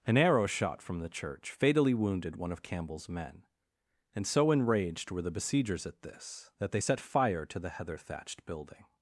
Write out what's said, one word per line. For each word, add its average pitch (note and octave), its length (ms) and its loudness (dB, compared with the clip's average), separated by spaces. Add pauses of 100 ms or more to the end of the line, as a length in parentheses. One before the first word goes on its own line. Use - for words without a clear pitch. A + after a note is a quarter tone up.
An A2+ 120 4
arrow C#3 300 6
shot - 340 -2
from F2 180 -6
the E2 100 -6
church - 420 -10
fatally C#3+ 420 4
wounded F#2+ 420 0
one F2 160 -4
of F2 120 -8
Campbell's D#2+ 460 -8
men, E2+ 360 -8 (680)
and G2 120 -4
so D3+ 260 4
enraged A2 580 2
were F2+ 120 -4
the E2+ 100 -4
besiegers G2 540 -2
at - 160 -12
this - 560 -16
that G2 140 -4
they G#2 80 0
set B2+ 220 0
fire G2 460 0
to - 140 -8
the F2 100 -6
heather E2 280 -8
thatched - 480 -12
building. D2+ 400 -12 (160)